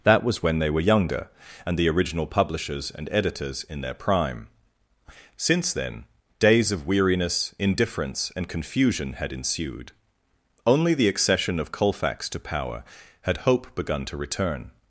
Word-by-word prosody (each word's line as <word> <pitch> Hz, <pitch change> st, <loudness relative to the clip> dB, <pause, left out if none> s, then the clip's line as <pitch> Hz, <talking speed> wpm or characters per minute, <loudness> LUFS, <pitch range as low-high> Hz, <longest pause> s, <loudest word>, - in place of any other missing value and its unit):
That 110 Hz, +1 st, +7 dB
was 120 Hz, -2 st, -1 dB
when 80 Hz, -2 st, +1 dB
they 80 Hz, -1 st, +1 dB
were 80 Hz, +1 st, +1 dB
younger, 100 Hz, -2 st, +3 dB, 0.4 s
and 85 Hz, 0 st, -2 dB
the 85 Hz, -1 st, +4 dB
original 85 Hz, -1 st, 0 dB
publishers 70 Hz, -1 st, -2 dB
and -, -, -9 dB
editors 70 Hz, -2 st, -2 dB
in 70 Hz, -, -8 dB
their 65 Hz, -1 st, -5 dB
prime. 60 Hz, -2 st, -1 dB, 0.9 s
Since 175 Hz, +2 st, +2 dB
then 65 Hz, -2 st, -6 dB, 0.3 s
days 110 Hz, 0 st, +6 dB
of 85 Hz, -8 st, -4 dB
weariness, 90 Hz, -3 st, +2 dB
indifference 100 Hz, -, 0 dB
and 90 Hz, -2 st, -5 dB
confusion 85 Hz, -, 0 dB
had -, -, -6 dB
ensued. 65 Hz, +2 st, -4 dB, 0.7 s
Only 160 Hz, +8 st, +5 dB
the 125 Hz, -8 st, +4 dB
accession 95 Hz, -2 st, +2 dB
of 75 Hz, -, -5 dB
Colfax 100 Hz, -2 st, -1 dB
to -, -, -7 dB
power -, -, -6 dB, 0.4 s
had -, -, -1 dB
hope 125 Hz, -1 st, +1 dB
begun 70 Hz, -3 st, -3 dB
to 75 Hz, -, -8 dB
return. 75 Hz, -1 st, -4 dB
90 Hz, 150 wpm, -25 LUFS, 75-110 Hz, 0.9 s, That